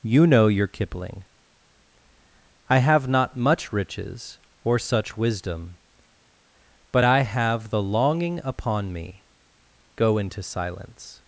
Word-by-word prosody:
You 130 +8 +6
know 120 -9 +7
your 100 -1 +2
Kipling. 95 0 -9 1.4
I 130 +1 +5
have 150 +1 +4
not 130 0 +1
much 140 +7 +1
riches 100 -3 -7 0.2
or 120 +1 +1
such 110 -3 -2
wisdom, 95 -7 -4 1.2
but 125 -1 +5
I 130 +2 +6
have 115 -2 -2
the 105 -1 -1
longing 150 - -1
upon 110 -7 -4
me 90 +3 -12 0.7
go 110 -1 +2
into 100 0 -6
silence." 90 +1 -10
110 Hz, 115 wpm, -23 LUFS, 100-130 Hz, 1.4 s, know